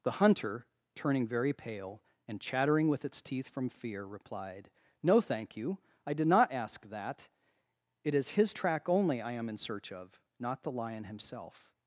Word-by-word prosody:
The - - +1
Hunter, 125 - +4 0.3
turning 135 -5 +1
very 120 +5 +1
pale 105 -6 -9 0.3
and 105 -3 -8
chattering 150 +7 +4
with 145 -1 +1
its 140 -2 -6
teeth 130 -1 -6
from 130 -2 -3
fear, 105 -5 -8
replied, 95 -1 -11 0.3
"No, 190 +8 +9
thank 110 - -3
you. 185 - -4 0.3
I 145 - -1
did 155 +1 +1
not 205 +9 +8
ask - - -4
that; - - -8 0.7
it 150 -1 0
is 140 -3 +3
his 210 0 +4
track 175 -7 0
only 175 - +4
I 120 +1 -5
am 115 -1 -4
in 110 - -7
search 100 0 -6
of, 90 -1 -14 0.2
not 125 +2 -4
the 155 - -3
Lion 115 -3 -6
himself." 105 +2 -12
125 Hz, 175 wpm, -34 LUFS, 110-155 Hz, 0.7 s, No